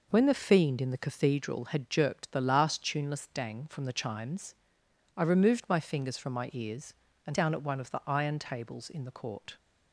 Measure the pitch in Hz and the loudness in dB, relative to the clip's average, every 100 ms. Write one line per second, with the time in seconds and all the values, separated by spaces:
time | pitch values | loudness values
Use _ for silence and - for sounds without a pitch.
0 | _ 208 277 262 - 196 156 123 131 127 | _ 4 4 2 6 6 6 2 -2 -2
1 | 151 - 147 143 - - 120 151 123 - | -6 2 2 2 -2 -6 -2 -4 -2 0
2 | 139 - - 139 131 139 151 - - 151 | 0 -2 -6 -2 4 4 4 0 -4 -4
3 | 143 143 - - 113 110 151 - 135 - | -4 -6 -8 -8 -6 -8 -10 -6 -6 -4
4 | 123 107 117 185 - _ _ _ _ _ | -6 -6 -6 -8 -10 _ _ _ _ _
5 | _ - 165 180 196 240 - 170 - 147 | _ -2 4 6 6 4 0 -2 0 -4
6 | 131 - 135 123 123 131 110 117 - _ | -4 -6 -6 -6 -6 -6 -8 -8 -12 _
7 | _ _ - 143 160 156 147 135 123 - | _ _ -4 0 0 0 -4 -6 -6 -8
8 | - 143 147 151 - 123 113 123 - 160 | -2 -2 0 -4 -6 -8 -8 -12 -10 -10
9 | 127 - 123 101 - - _ _ _ | -10 -10 -10 -10 -14 -20 _ _ _